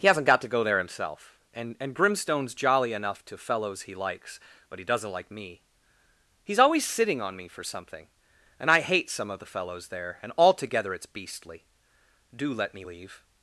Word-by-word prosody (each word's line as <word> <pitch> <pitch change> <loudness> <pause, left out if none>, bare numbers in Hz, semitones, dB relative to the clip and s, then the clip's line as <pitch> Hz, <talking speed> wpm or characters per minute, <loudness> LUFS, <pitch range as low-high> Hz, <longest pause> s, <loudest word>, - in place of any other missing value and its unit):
He 195 - +4
hasn't 155 -7 +7
got 125 - +7
to - - -8
go 115 -1 +1
there 105 - +3
himself! - - -7 0.2
And 115 0 -9
and 135 0 -7
Grimstone's 150 - +1
jolly 130 -2 +3
enough 100 -2 -5
to - - -14
fellows 105 -3 -4
he 100 - -14
likes, 95 0 -7 0.3
but - - -14
he 95 - -13
doesn't 110 -2 -1
like 90 -1 -9
me 100 -5 -14 0.8
he's 205 - -5
always 280 +3 +7
sitting 230 -3 +1
on 95 -1 -6
me 90 -1 -13
for 85 - -14
something - - -10 0.5
and 160 - +4
I 165 0 +9
hate 175 +3 +2
some 105 - -5
of 100 - -7
the - - -17
fellows 90 0 -9
there, 90 -1 -8
and - - -11
altogether 180 +3 +4
it's - - -12
beastly. - - -13 0.7
Do 145 +3 -3
let 105 -5 -4
me 95 -2 -15
leave! 90 +1 -17
110 Hz, 195 wpm, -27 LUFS, 95-150 Hz, 0.8 s, I